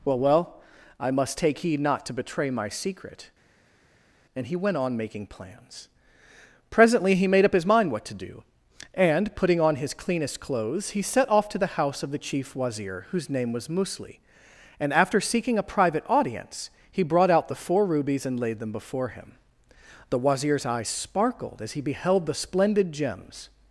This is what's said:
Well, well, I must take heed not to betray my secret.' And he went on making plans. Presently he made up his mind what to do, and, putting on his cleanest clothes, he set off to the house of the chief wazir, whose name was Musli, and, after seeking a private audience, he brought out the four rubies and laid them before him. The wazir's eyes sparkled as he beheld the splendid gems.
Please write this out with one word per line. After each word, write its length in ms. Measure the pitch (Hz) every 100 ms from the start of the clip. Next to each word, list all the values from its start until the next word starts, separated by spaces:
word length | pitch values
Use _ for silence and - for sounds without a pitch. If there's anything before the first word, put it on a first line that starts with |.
Well, 160 | 139 127
well, 400 | 139 156 175 - - - - _
I 120 | 127
must 260 | 135 131 -
take 220 | 165 139
heed 200 | 180 143
not 260 | 147 123
to 80 | -
betray 360 | 127 - - 143
my 200 | 123 104
secret.' 600 | - 196 190 - - - _ _ _ _ _ _ _ _ _ _ 131
And 120 | 127
he 80 | 175
went 220 | 202 160
on 200 | 131 117
making 300 | 110 104 101
plans. 600 | - 92 - - - - _ _ _ - - - _ _
Presently 460 | - 226 233 190 185
he 120 | 190
made 180 | 190 196
up 80 |
his 120 | 190 170
mind 260 | 226 185
what 140 | 107 -
to 80 |
do, 300 | 98 92 - _ _ _ _ -
and, 400 | - 180 151 208 -
putting 240 | 185 170
on 180 | 156 143
his 160 | 139
cleanest 460 | - - 175 143 -
clothes, 520 | - 123 110 170 -
he 100 | 208
set 280 | 185 254 269
off 180 | 208 208
to 80 | 196
the 180 | 185 -
house 280 | 143 135
of 80 | 147
the 60 | 143
chief 380 | - 143 131 139
wazir, 520 | 127 107 98 92 -
whose 180 | 185 135
name 220 | 135 120
was 180 | 120 131
Musli, 500 | 175 190 - - - _ _ - - - _
and, 140 | 147
after 280 | 147 185 214
seeking 360 | - 233 254 220
a 60 |
private 400 | - - 180 151 -
audience, 600 | 254 180 110 - - - _ _
he 120 | -
brought 280 | 160 170 185
out 160 | 165 -
the 80 | 135
four 300 | - 180 202
rubies 400 | 151 139 139 135
and 140 | 123
laid 200 | 117 110
them 120 | 110
before 380 | 107 - 131 127
him. 240 | 104 - - _ _ _ - - - -
The 100 | 131
wazir's 460 | 135 135 147 139 127
eyes 240 | 120 110
sparkled 720 | - - 190 240 240 120 -
as 120 | 110
he 80 | 147
beheld 440 | 127 - 175 196 151
the 80 |
splendid 580 | - - 185 202 208 180
gems. 600 | 147 139 98 - - - _ _